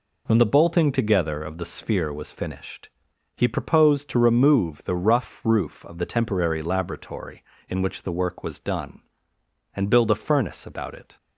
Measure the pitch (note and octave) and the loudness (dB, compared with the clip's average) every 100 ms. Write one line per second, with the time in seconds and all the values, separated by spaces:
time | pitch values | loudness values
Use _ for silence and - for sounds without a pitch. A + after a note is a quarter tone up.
0 | _ _ - A2+ A2 C#3+ E3+ E3+ D#3 C3+ | _ _ 0 2 4 4 4 2 2 0
1 | G#2+ G2+ D#2 D2+ D#2 D#2+ E2+ - - G2+ | 2 2 2 -4 -6 -8 -6 -6 -2 0
2 | D#2 D2 D2 - E2+ C#2+ - - - _ | 0 -6 -10 -8 -8 -8 -14 -18 -20 _
3 | _ _ _ _ B2 - - D#3+ D#3 C#3+ | _ _ _ _ 0 0 0 4 4 2
4 | - B2 A#2+ A#2+ C#3 C#3+ E2+ D2+ - F2+ | -2 2 4 4 4 4 0 -6 -4 0
5 | G2 A#2+ - - A2+ A2 E2+ - - E2+ | 2 0 -2 -4 0 2 0 -10 -16 -8
6 | F2 A#2+ A2+ F#2+ E2+ D#2+ D#2+ F#2 F2+ D#2+ | -4 -2 -2 0 0 -2 -2 -2 -4 -8
7 | - D2+ D2+ D#2 _ _ _ F#2+ F#2 - | -10 -12 -12 -16 _ _ _ -2 -2 -4
8 | - F2 F2+ - F2 D#2+ - F2+ C#2 - | -6 -2 -2 -2 -10 -6 -4 -4 -6 -16
9 | _ _ _ _ _ _ _ - G2 A#2+ | _ _ _ _ _ _ _ -6 2 2
10 | A2 G#2+ - D3 G2 - - D2+ C#2 D#2+ | 2 -2 0 0 0 -8 -12 -8 -10 -10
11 | - - _ | -20 -20 _